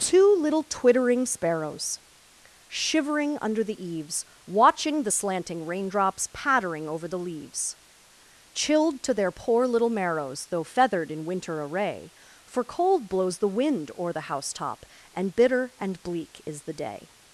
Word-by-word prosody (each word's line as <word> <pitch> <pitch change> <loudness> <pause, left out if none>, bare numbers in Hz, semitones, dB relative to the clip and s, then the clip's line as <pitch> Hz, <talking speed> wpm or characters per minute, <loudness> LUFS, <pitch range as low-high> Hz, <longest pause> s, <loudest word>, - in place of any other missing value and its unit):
Two 390 +4 +8
little 310 -3 +2
twittering 250 -2 +4
sparrows 160 -8 -2 0.7
Shivering 300 -1 +1
under 220 +1 0
the 215 -2 -7
eaves, 165 -3 -5 0.2
Watching 305 - +5
the 210 - -1
slanting 180 -5 -1
raindrops 190 +2 0
Pattering 180 - +1
over 165 +3 -6
the 185 - -5
leaves. 175 -4 -5 0.8
Chilled 310 -2 +2
to 255 - +1
their 195 -4 +1
poor 235 +7 +2
little 235 -1 +3
marrows, 160 - -3
Though 170 -3 -2
feathered 195 -11 +2
in 155 0 -8
winter 170 -2 -5
array, 180 +8 -4 0.3
For 250 -2 -3
cold 355 - +2
blows 185 -2 -1
the 210 - +1
wind 225 - 0
o'er 175 -2 -3
the 155 -2 -7
housetop 140 -1 -5 0.3
And 185 +2 -3
bitter 255 +2 +4
and 190 -4 -6
bleak 170 -2 -8
is 150 -1 -10
the 160 - -8
day. - - -10
195 Hz, 145 wpm, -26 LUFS, 170-255 Hz, 0.8 s, Two